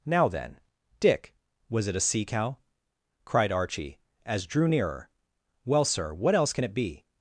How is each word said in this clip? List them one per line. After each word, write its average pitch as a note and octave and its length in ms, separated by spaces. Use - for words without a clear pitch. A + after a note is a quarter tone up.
"Now, E3 240
then, C2+ 320
Dick, - 360
was A2+ 180
it F#2+ 80
a F#2+ 40
sea G#2+ 260
cow?" A#2+ 320
cried G#2+ 280
Archy, F2+ 480
as G2 220
drew D#3+ 200
nearer. F2+ 440
"Well, D3 180
sir, D#2+ 300
what G2 200
else D#3+ 200
can C3 120
it G#2 120
be?" G2 320